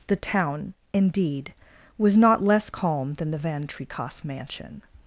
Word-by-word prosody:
The 200 - +2
town, 185 -2 -2 0.2
indeed, 185 -8 0 0.4
was 210 -1 +5
not 225 -2 +7
less 210 +1 +3
calm 150 -6 -3
than 155 0 -5
the 160 - -3
Van 150 -2 -4
Tricasse 135 +2 -9
mansion. 135 -3 -10
170 Hz, 140 wpm, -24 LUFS, 145-200 Hz, 0.4 s, not